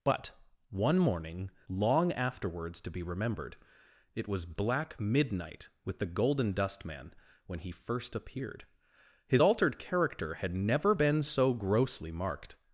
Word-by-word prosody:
But, - - +1 0.4
one 125 - +2
morning 90 - 0 0.2
long 110 - +3
afterwards 90 -10 -4
to 90 - -8
be 90 +1 -6
remembered, 100 +6 -4 0.6
it - - -5
was 95 -4 -3
black 120 - -2
midnight 105 - -1 0.2
with - - -6
the - - 0
Golden 120 +4 +1
Dustman 100 -7 -4 0.3
when 90 -3 -8
he 90 - -9
first 120 +8 -5
appeared. - - -8 0.6
His - - +6
altered - - +5
character 155 - -1
had 90 0 -4
never 145 - +3
been 150 -5 +4
so 135 -3 +4
grossly 105 -5 +1
marked. 90 +4 -6
100 Hz, 135 wpm, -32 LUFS, 90-130 Hz, 0.6 s, His